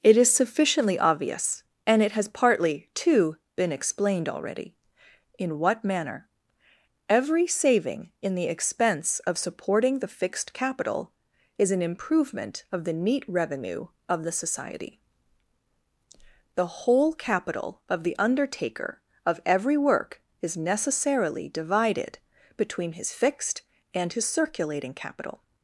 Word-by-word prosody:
It 220 +1 +10
is 245 0 +9
sufficiently 260 - +4
obvious, 160 -2 +1 0.2
and 220 0 +6
it 210 0 +2
has 210 -2 0
partly, 170 - +2
too, 165 - +3 0.2
been 180 -3 0
explained 185 +4 -1
already, - - -8 0.6
in 160 -5 -4
what 195 +7 +2
manner 185 -7 -4 0.8
every 290 - +4
saving 285 - +2
in 195 - -2
the 175 -2 -2
expense 175 0 +1
of 175 - -3
supporting 210 +10 +1
the - - -4
fixed 185 -1 -4
capital 260 0 -3 0.5
is 200 -1 +3
an 190 -2 +1
improvement 260 - -2
of 185 -3 -4
the 170 -1 -2
neat 215 +12 0
revenue 165 -5 -4 0.2
of 175 -2 -1
the 170 - -4
society. 165 0 -4 1.5
The 175 -2 -3
whole 275 +6 +5
capital 320 - -3
of 165 - -1
the 175 - -2
undertaker 280 - -1 0.2
of 170 0 0
every 210 +11 +3
work 285 -2 +1 0.2
is 170 -1 -3
necessarily 245 - 0
divided 200 +7 -1 0.4
between 175 -6 -3
his - - -4
fixed 275 +3 0 0.3
and 175 -2 -2
his 230 -1 0
circulating 160 - -2
capital. - - -11
205 Hz, 125 wpm, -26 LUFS, 170-260 Hz, 1.5 s, It